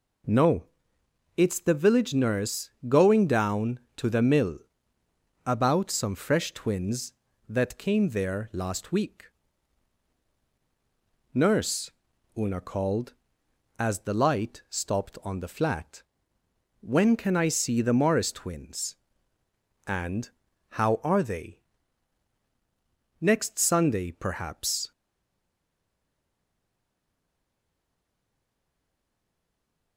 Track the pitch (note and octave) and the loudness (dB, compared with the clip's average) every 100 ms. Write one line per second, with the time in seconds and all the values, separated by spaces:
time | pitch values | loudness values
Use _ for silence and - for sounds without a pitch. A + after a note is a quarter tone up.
0 | _ _ - A2+ E3 G2 - _ _ _ | _ _ 0 4 4 2 -6 _ _ _
1 | _ _ _ - F3 - - D3+ F#3 A#3+ | _ _ _ 0 0 2 0 2 4 4
2 | A3+ C3+ B2 G2+ G#2 - - _ B2 C#3 | 2 0 0 0 -4 -6 -12 _ 2 6
3 | G3 A3 F3+ A#2 G#2 G#2 A2+ B2 _ - | 6 6 4 2 2 0 -2 -6 _ -4
4 | A#2 A2+ A#2+ D3 G2 D2 _ _ _ _ | 0 2 4 4 2 -4 _ _ _ _
5 | _ _ _ _ - A#2 B2+ D#3+ G#3 - | _ _ _ _ -4 0 2 2 0 -4
6 | G#2 G2 - D3+ - - A#2 G2 F#2 B2 | -4 -6 0 0 0 -6 -4 -2 -2 -4
7 | - _ _ _ - A2+ B2 - G3 G#3+ | -8 _ _ _ -6 -2 -2 -4 -2 0
8 | G3 G#2+ F#2+ G2 A2+ F2+ F#2 F#2 - F#3+ | 0 0 -2 -4 -6 -6 -4 -6 -2 -2
9 | G3+ _ - _ _ _ _ _ _ _ | -2 _ -20 _ _ _ _ _ _ _
10 | _ _ _ _ _ _ _ _ _ _ | _ _ _ _ _ _ _ _ _ _
11 | _ _ _ B2 F3 G3 - - - _ | _ _ _ 0 2 2 -2 -6 -10 _
12 | _ _ _ - G#2+ F2+ - G2+ F#2+ G#2 | _ _ _ -6 -4 -4 -6 -4 -2 -2
13 | B2 _ _ _ _ _ _ - A2+ G2+ | -4 _ _ _ _ _ _ -6 -4 -4
14 | - G#2 C#3+ A#2+ A2+ - _ - - G2+ | -4 0 2 0 -4 -10 _ -10 -4 -4
15 | - - G2 F#2+ F2 - D#3 E2+ - - | -4 -12 -8 -8 -8 -4 -2 -2 -10 -20
16 | _ _ _ _ _ _ _ _ - C#3 | _ _ _ _ _ _ _ _ -2 2
17 | G#3+ A3+ G3 F3+ E3 - - A#2 A#2 A#2+ | 4 2 2 0 0 -2 0 0 2 2
18 | D3+ D3+ F#2+ - F#2 D#2 C#2 - - - | 4 2 -2 -6 -12 -12 -12 -10 -10 -12
19 | _ _ _ _ _ _ _ _ - F#2+ | _ _ _ _ _ _ _ _ -8 -6
20 | F2 G2 - _ _ _ _ - A2 A2+ | -4 -6 -8 _ _ _ _ 0 0 0
21 | D3+ G3 B2+ E2+ F2 - _ _ _ _ | 0 -2 -2 -8 -10 -20 _ _ _ _
22 | _ _ _ _ _ _ _ _ _ _ | _ _ _ _ _ _ _ _ _ _
23 | _ _ E3+ A3 - - - E3+ E3 G#2 | _ _ 0 2 -2 -2 2 4 2 0
24 | F2+ - G2 E2+ E2+ - - - - _ | -4 -6 -6 -6 -10 -8 -6 -6 -8 _
25 | _ _ _ _ _ _ _ _ _ _ | _ _ _ _ _ _ _ _ _ _
26 | _ _ _ _ _ _ _ _ _ _ | _ _ _ _ _ _ _ _ _ _
27 | _ _ _ _ _ _ _ _ _ _ | _ _ _ _ _ _ _ _ _ _
28 | _ _ _ _ _ _ _ _ _ _ | _ _ _ _ _ _ _ _ _ _
29 | _ _ _ _ _ _ _ _ _ | _ _ _ _ _ _ _ _ _